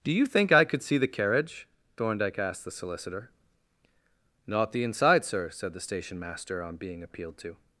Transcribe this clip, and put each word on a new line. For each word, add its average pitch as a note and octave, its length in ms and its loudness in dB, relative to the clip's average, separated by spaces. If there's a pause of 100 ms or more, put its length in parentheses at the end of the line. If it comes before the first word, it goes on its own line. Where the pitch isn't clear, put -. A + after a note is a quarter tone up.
"Do D3 80 0
you A3 140 4
think G3+ 260 4
I D#3+ 140 10
could D3 160 -2
see - 160 0
the C3+ 100 4
carriage?" A#2 600 0 (280)
Thorndyke G#2+ 440 -2
asked F#2+ 260 -4
the G2 60 -8
solicitor. F#2 600 -8 (1160)
"Not G#2+ 240 0
the B2 120 -2
inside, C#3+ 400 4
sir," F2+ 260 -4
said F2 240 -8
the F2+ 60 -12
station F2+ 400 -8
master, F2 440 -8
on E2+ 140 -10
being F2 260 -10
appealed E2 360 -12
to. E2+ 180 -12 (220)